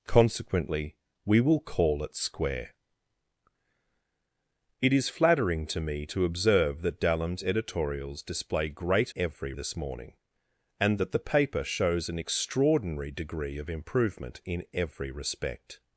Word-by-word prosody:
Consequently, 105 -10 +3 0.3
we 105 +3 +6
will 155 +6 +5
call 80 - 0
it - - -8
square. 70 -2 -2 2.1
It 130 +1 +5
is 135 -2 +4
flattering 90 - +3
to 80 - -1
me 75 -2 -5
to 95 +3 0
observe 85 -4 +3
that 85 -1 -2
Dallam's 85 +2 0
editorials 70 -9 -3
display 75 0 -1
great 75 - 0
every 70 0 -4
this 70 +2 -4
morning, - - -8 0.6
and 105 +1 +3
that - - -2
the - - +1
paper 145 -2 +1
shows 85 -1 0
an 85 - -5
extraordinary 90 - +1
degree 75 -1 -6
of 75 +3 -8
improvement 85 - -2
in 90 -1 -5
every 75 -6 -4
respect. 70 +1 -5
85 Hz, 130 wpm, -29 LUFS, 75-105 Hz, 2.1 s, we